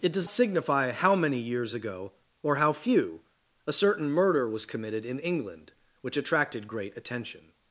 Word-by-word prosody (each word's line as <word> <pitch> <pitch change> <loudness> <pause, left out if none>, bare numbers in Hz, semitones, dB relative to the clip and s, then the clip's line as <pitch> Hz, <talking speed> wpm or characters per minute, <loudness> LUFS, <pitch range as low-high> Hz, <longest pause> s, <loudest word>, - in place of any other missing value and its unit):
It 180 -2 0
does 195 -1 +4
signify 165 - +3
how 185 +9 +3
many 155 -8 0
years 120 -1 -4
ago, 100 -5 -9 0.3
or 145 -2 +1
how 150 +1 +3
few, 355 - 0 0.4
a - - -3
certain 200 -8 +5
murder 180 -7 +2
was 110 0 -3
committed 110 0 -7
in 125 +2 -7
England, 150 - -6 0.3
which - - -4
attracted 145 -7 0
great 105 -3 -9
attention. 120 -2 -7
145 Hz, 165 wpm, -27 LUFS, 115-175 Hz, 0.4 s, certain